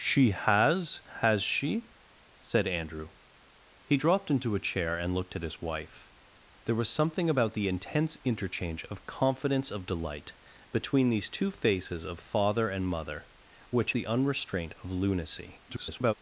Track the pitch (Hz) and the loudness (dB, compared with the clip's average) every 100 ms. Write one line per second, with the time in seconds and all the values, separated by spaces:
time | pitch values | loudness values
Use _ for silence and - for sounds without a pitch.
0 | - - 123 92 - 104 120 185 170 - | 2 6 4 4 4 6 4 2 -2 -8
1 | - - 113 107 - - 147 208 - - | -10 0 2 2 0 -2 -2 -4 -6 -20
2 | - - - - - 117 95 87 82 80 | -20 -20 -20 -18 0 0 2 -2 -4 -8
3 | 78 - - - - - - - - 143 | -10 -16 -20 -20 -20 -20 -20 -20 0 2
4 | 151 190 - 139 117 101 - 98 82 85 | 4 2 2 0 2 -2 0 -2 0 0
5 | 87 92 90 87 80 - 82 80 78 - | 0 0 -2 -6 -6 -6 -4 -4 -8 -16
6 | - - - - - - - 113 117 - | -20 -20 -20 -20 -20 -10 -2 0 0 0
7 | 160 160 170 135 113 - 98 92 - 151 | 0 0 0 2 2 2 0 0 -2 0
8 | 160 - 127 113 95 - 87 80 - 101 | 0 -2 -2 -2 -4 -2 -4 -4 -8 -10
9 | - - 135 131 139 135 131 104 90 87 | -10 0 0 0 0 0 -2 -6 -4 -4
10 | 80 73 - - - - - - - 139 | -2 -6 -10 -16 -20 -20 -4 -4 2 4
11 | 127 113 - - 196 - 117 95 - 85 | 4 2 -2 -2 -4 2 2 2 -2 -6
12 | 85 87 - 110 104 104 110 95 92 85 | -6 -10 -2 2 2 2 0 0 -2 -2
13 | 78 76 - - - - - 120 107 120 | -4 -10 -12 -20 -20 -20 -2 0 0 -2
14 | 101 120 139 135 - 92 82 - 87 92 | 0 0 0 -2 -4 -4 -4 -8 -6 0
15 | 98 92 85 - 87 - - - - - | 2 2 -2 -6 -8 -18 -12 -10 -8 -2
16 | 123 107 | -2 0